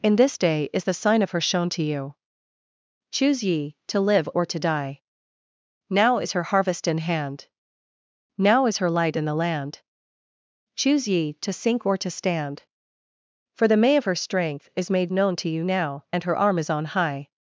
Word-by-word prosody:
In 210 -1 +5
this 255 +5 +5
day 155 -5 +1
is 180 - -2
the 185 - 0
sign 215 +4 +3
of 195 - -1
her 170 -2 -1
shown 175 +1 +2
to 170 -2 -2
you; 145 -2 -4 1.0
Choose 275 -4 +2
ye, 155 -5 -2
to 205 - 0
live 195 -5 +3
or 175 0 +1
to 165 - -4
die, 145 -4 -3 0.9
Now 215 +6 +4
is - - -3
her 175 -3 -1
harvest 190 -2 0
in 160 -1 +1
hand; 150 -5 -4 0.9
Now 215 +7 +5
is 220 -4 +1
her 180 -3 0
light 165 -1 0
in 155 - -2
the 150 - -2
land; 155 -3 -3 0.9
Choose 280 -1 +2
ye, 165 -7 0
to 195 - -3
sink 230 +3 -1
or 195 -1 +2
to 185 -1 -4
stand, 160 -5 -4 0.9
For 225 - +3
the 220 - +5
may 255 +7 +6
of 275 - -1
her 185 -2 0
strength 165 -6 -3
is 185 +1 -3
made 185 -1 +1
known 190 -1 +1
to 170 - -3
you 160 +1 -3
Now, 170 -7 -2
and 175 0 -1
her 170 -2 -1
arm 200 -4 +3
is 155 - -5
on 155 0 -1
high. 150 -6 -2
175 Hz, 190 wpm, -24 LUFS, 155-200 Hz, 1.0 s, may